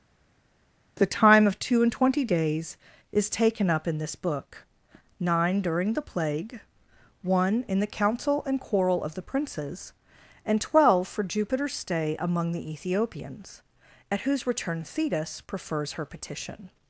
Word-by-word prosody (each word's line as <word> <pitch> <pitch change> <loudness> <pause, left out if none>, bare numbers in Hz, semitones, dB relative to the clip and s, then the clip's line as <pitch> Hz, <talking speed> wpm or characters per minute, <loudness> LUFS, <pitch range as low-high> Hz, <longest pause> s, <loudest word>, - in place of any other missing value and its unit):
The - - +5
time 215 -1 +8
of 205 0 0
two 235 -2 +3
and 235 - +3
twenty 265 +3 +2
days 160 -6 -1 0.4
is 210 0 +1
taken 225 -4 +2
up 155 0 0
in 160 -2 -1
this 155 0 -5
book; 150 -7 -6 0.6
nine 175 +2 +2
during 180 +4 0
the 300 - -2
plague, 170 - -4 0.6
one 190 +6 +1
in 195 0 0
the 210 +1 -3
council 240 +8 +1
and 270 -1 -1
quarrel 185 -4 +1
of 155 +1 -6
the 185 - -7
Princes, 180 - -6 0.5
and 215 -1 +1
twelve 195 -13 +5
for 210 - -4
Jupiter's 215 +8 -2
stay 160 -3 -2
among 170 0 -1
the 155 - -7
Ethiopians, 185 +9 -5 0.5
at 200 0 -1
whose 275 -2 -1
return 170 -9 -2
Thetis 160 - -3
prefers 155 -5 -6
her 155 - -4
petition. - - -10
190 Hz, 145 wpm, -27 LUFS, 165-230 Hz, 0.6 s, time